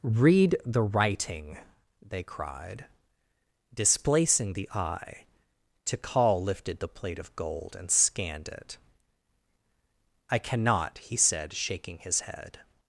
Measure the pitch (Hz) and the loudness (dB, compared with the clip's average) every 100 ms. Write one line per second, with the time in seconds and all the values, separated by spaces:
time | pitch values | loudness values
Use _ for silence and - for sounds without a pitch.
0 | 127 113 147 190 190 175 120 117 107 104 | 2 6 8 8 6 4 0 0 2 4
1 | 107 98 - 82 76 - - _ _ _ | 2 2 -4 -8 -12 -16 -18 _ _ _
2 | - 95 85 - 73 67 87 113 - _ | -10 -10 -10 -8 -8 -10 -12 -14 -16 _
3 | _ _ _ _ _ _ _ - 104 - | _ _ _ _ _ _ _ 0 2 2
4 | 147 151 165 - 104 92 - 104 85 85 | 4 4 4 2 0 -6 -6 -4 -4 -4
5 | - - _ _ _ _ _ _ - - | -10 -18 _ _ _ _ _ _ -8 -6
6 | - 131 117 92 95 95 - 85 85 - | -2 4 4 4 0 -4 -6 -6 -8 -8
7 | 95 82 - - 80 80 - - 90 - | -8 -8 -12 -8 -6 -6 -10 -12 -2 2
8 | - - 87 76 80 - - - _ _ | 2 0 -6 -8 -10 -14 -16 -20 _ _
9 | _ _ _ _ _ _ _ _ _ _ | _ _ _ _ _ _ _ _ _ _
10 | _ _ _ 117 - 120 113 101 78 - | _ _ _ -2 0 0 2 2 0 -8
11 | - 120 - 82 78 - - 90 - 85 | -8 0 2 2 -6 -6 -6 -6 -8 -14
12 | 92 90 - - - - _ _ | -4 -4 -4 -12 -14 -18 _ _